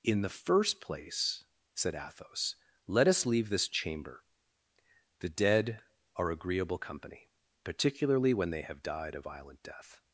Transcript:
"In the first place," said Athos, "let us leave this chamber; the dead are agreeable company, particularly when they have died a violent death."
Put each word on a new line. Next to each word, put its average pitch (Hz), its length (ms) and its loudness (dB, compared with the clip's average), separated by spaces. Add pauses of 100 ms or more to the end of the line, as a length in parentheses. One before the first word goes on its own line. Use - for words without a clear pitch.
"In 104 180 2
the 98 80 -2
first - 520 2
place," - 600 -6 (320)
said 82 200 -2
Athos, - 600 -8 (320)
"let 117 200 6
us 185 180 4
leave 117 240 2
this 98 180 0
chamber; 73 580 -6 (920)
the 90 100 -4
dead 107 520 4 (340)
are 87 160 0
agreeable 90 480 -2
company, - 520 -12 (340)
particularly 135 720 2
when 90 180 2
they 78 100 -4
have 73 200 -12
died 78 340 -6
a 71 60 -8
violent 69 440 -12
death." - 380 -16 (120)